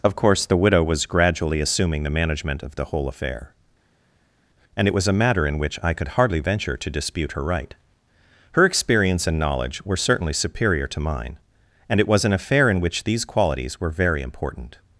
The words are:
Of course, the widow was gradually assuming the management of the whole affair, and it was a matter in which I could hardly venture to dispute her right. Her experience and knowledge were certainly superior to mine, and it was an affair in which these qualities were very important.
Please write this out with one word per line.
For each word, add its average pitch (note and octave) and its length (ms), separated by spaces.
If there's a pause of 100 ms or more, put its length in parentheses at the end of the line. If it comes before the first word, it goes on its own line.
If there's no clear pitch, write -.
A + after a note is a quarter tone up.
Of G2+ 120
course, G2+ 300
the F#2 120
widow F#2 260
was D#2+ 220
gradually E2+ 560
assuming D#2 420
the D2 60
management D#2 540
of C2+ 120
the C#2 100
whole D2 220
affair, C2 460 (1200)
and G2+ 120
it F#2 60
was G2 140
a G2 60
matter G#2+ 320
in D2 120
which D2+ 240
I E2+ 120
could - 160
hardly G#2+ 300
venture E2+ 360
to - 140
dispute D2 420
her C#2+ 120
right. E2+ 300 (800)
Her F3+ 140
experience G2+ 600
and D#2+ 140
knowledge C2+ 440
were G2 120
certainly E2+ 380
superior E2+ 540
to - 120
mine, C#2+ 380 (500)
and G#2 120
it G2+ 80
was G#2 180
an G2+ 80
affair C3+ 360
in F#2 120
which F2 220
these A2+ 200
qualities C2 560
were E2+ 100
very E2 320
important. B1+ 560 (220)